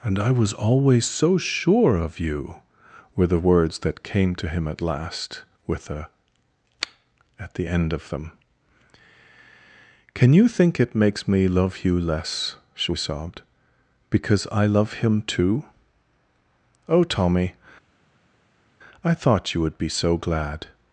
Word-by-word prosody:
"And 100 -5 -1
I 105 +6 +1
was 115 -5 +2
always 125 +2 +3
so 160 +8 +2
sure 200 - +3
of 80 -1 -5
you!" 75 -5 -5 0.6
were 90 - +3
the 90 -1 +1
words 85 -2 +3
that - - -5
came 95 -3 0
to 95 - -6
him 80 0 -4
at 75 - -8
last, 80 0 -6 0.2
with - - -6
a 75 +1 -9 1.3
at - - -14
the 90 - -5
end 85 -1 -1
of 85 - -7
them. 80 +3 -9 1.8
"Can 125 +2 +6
you 210 +9 +8
think 180 - +2
it 120 -1 +1
makes 105 -2 +1
me 95 -2 +3
love 90 +1 0
you 90 -1 +1
less," 80 -3 -3 0.2
she - - -2
sobbed, 80 +3 -6 0.7
"because 100 -2 +1
I 105 -1 +2
love 105 +1 +1
him, 110 -2 +1
too? 105 - -1 1.2
Oh, 170 +2 +5
Tommy, 90 - 0 1.5
I 170 0 +3
thought 120 - +1
you 85 - -1
would 80 -1 -3
be 80 - -3
so 85 +1 +1
glad!" 80 -3 -5
95 Hz, 140 wpm, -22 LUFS, 85-115 Hz, 1.8 s, you